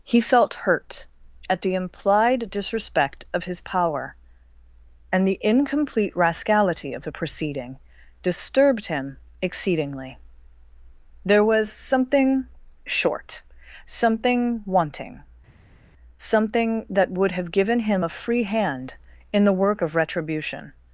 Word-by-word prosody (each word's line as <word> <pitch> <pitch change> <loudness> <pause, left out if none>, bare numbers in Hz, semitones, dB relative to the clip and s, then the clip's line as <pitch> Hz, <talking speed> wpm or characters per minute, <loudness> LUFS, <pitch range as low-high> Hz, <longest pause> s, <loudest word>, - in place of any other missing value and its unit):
He 235 - +3
felt 240 +1 +3
hurt - - -2 0.4
at 185 -1 -1
the 190 -1 -1
implied 210 +6 +1
disrespect 200 -7 -2
of 175 - -2
his 180 -1 -4
power, 170 -6 -3 1.0
and 185 +1 +2
the 190 -1 0
incomplete 260 - +1
rascality 175 -3 +2
of - - -12
the 155 - -7
proceeding 140 -4 -4 0.4
disturbed 230 +6 +3
him 140 -5 -6 0.2
exceedingly. 140 - -1 1.1
There 205 +1 +6
was 220 0 +3
something 265 +2 +2 0.4
short, - - -1 0.4
something 235 0 +1
wanting, 180 -7 -2 1.0
something 225 - +1
that 190 -1 +1
would 190 +1 0
have 180 -2 -6
given 220 +6 +2
him 205 -6 0
a 165 - -1
free 235 +8 -2
hand 190 - -3 0.4
in 205 0 +4
the 195 -2 +3
work 200 +1 +1
of 165 -2 -3
retribution. 160 -1 -3
195 Hz, 115 wpm, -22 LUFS, 170-225 Hz, 1.1 s, There